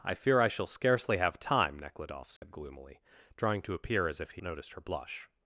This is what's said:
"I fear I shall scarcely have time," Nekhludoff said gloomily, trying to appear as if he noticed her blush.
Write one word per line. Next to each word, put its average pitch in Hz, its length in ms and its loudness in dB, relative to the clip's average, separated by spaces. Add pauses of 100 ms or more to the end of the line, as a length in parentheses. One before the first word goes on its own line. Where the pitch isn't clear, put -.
"I - 100 -2
fear 131 280 4
I 117 60 8
shall 101 200 -2
scarcely 123 500 2
have 87 220 2
time," 80 400 2
Nekhludoff 73 520 -10
said 80 200 -16
gloomily, 69 500 -14 (360)
trying 107 260 2
to 98 100 -4
appear 90 340 2
as 76 120 -2
if 80 120 -6
he - 100 -12
noticed 82 320 -8
her - 80 -12
blush. - 480 -6 (160)